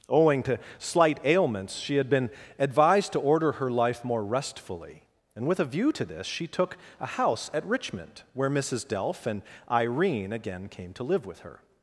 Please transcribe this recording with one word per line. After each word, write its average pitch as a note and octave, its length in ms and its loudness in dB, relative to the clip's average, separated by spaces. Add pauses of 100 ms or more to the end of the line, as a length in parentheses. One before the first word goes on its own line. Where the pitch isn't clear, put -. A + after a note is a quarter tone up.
Owing C#3+ 340 6
to B2 160 0 (180)
slight D#3+ 460 4
ailments, B2+ 520 2
she - 200 -4
had C3+ 140 2
been B2+ 200 2 (280)
advised D3+ 560 4
to D#3 60 0
order D3 340 4
her C3 160 -2
life A#2+ 340 2
more A#2 200 -2
restfully, F#2+ 800 -6 (320)
and A2+ 120 -4
with F3+ 120 0
a F3 60 2
view F#3+ 280 0
to - 120 -4
this E2 220 -8
she - 220 -6
took - 300 -2 (220)
a - 60 -6
house D#3+ 480 -2
at D#3+ 100 -2
Richmond, E3+ 580 -6 (100)
where C3+ 180 -2
Missus C3+ 340 -2
Delph A2 420 -4
and G#2 160 -4 (280)
Irene A#2+ 600 0
again G2 360 -8
came F#2 260 -14
to B2 100 -8
live D3+ 220 -2
with F2 140 -14
her. D2+ 200 -16 (220)